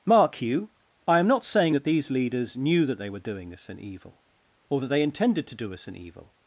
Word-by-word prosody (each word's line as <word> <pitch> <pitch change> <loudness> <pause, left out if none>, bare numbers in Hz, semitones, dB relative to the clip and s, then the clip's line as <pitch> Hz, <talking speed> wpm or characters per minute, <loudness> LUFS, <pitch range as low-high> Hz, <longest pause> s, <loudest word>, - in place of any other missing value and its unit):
Mark 215 -6 +5
you, 130 - -2 0.4
I 170 0 +6
am 175 - +2
not 265 -1 +3
saying 170 -8 +3
that 140 -1 +1
these 155 -2 0
leaders 125 -2 -2
knew 160 +5 +2
that 130 -6 -4
they 100 0 -9
were 100 0 -11
doing 90 -3 -10
us 90 - -15
an - - -14
evil, 95 -3 -16 0.5
or 140 -1 0
that 135 - -5
they 140 +2 +2
intended 160 - 0
to - - -13
do 110 -6 -8
us 90 - -14
an 95 - -13
evil. 85 -2 -19
135 Hz, 240 wpm, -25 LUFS, 100-165 Hz, 0.5 s, I